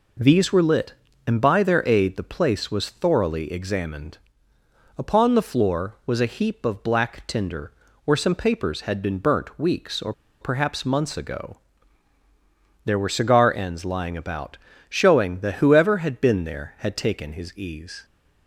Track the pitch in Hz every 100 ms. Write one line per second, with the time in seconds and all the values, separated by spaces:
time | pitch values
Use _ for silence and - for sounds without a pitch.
0 | _ - 120 175 180 185 160 139 - -
1 | _ _ - 117 135 180 196 175 - 110
2 | 95 92 92 - 165 101 - 104 - _
3 | 175 147 87 80 80 90 95 98 82 73
4 | 78 - _ _ _ _ _ _ _ -
5 | - 208 240 240 - 123 101 85 98 -
6 | - 120 120 - 214 - 123 101 113 113
7 | 113 - - 120 95 82 - _ _ _
8 | - 147 185 175 226 233 82 78 - 101
9 | 101 95 147 110 - - 160 139 - -
10 | - - _ _ - 131 147 - 131 139
11 | 151 - - - - - _ _ _ _
12 | _ _ _ _ _ _ _ _ - 101
13 | 98 - 117 120 120 - 92 85 90 92
14 | 87 85 85 78 - - _ _ _ -
15 | 196 147 92 90 101 - 143 151 180 208
16 | 160 123 131 101 80 73 76 - 107 -
17 | 113 95 73 80 85 - 92 78 85 -
18 | - _ _ _